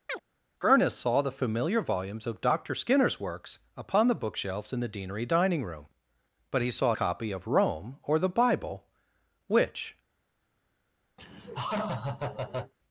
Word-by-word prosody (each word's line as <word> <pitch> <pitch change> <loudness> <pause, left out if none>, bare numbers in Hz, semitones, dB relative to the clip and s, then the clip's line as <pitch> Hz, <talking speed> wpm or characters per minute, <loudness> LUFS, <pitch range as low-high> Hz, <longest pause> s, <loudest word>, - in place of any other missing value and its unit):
Ernest - - +5
saw 125 +3 +3
the 140 -1 -2
familiar 130 - 0
volumes 100 - -3
of 115 -5 -5
Doctor - - +1
Skinner's 265 +2 +3
works - - -7 0.2
upon 215 +4 +3
the 245 - +4
bookshelves 105 - -4
in 125 - -1
the 120 -1 -2
Deanery 100 +1 -6
dining 165 +3 +2
room, 80 -7 -9 0.6
but 130 - +1
he 125 - 0
saw 115 -1 +3
copy 110 0 -1
of 95 -2 -7
"Rome 115 - +1
or 155 +2 +2
the 185 - +2
Bible, 240 +6 +1 0.6
Which?" - - +1
120 Hz, 125 wpm, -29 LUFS, 105-165 Hz, 0.6 s, Ernest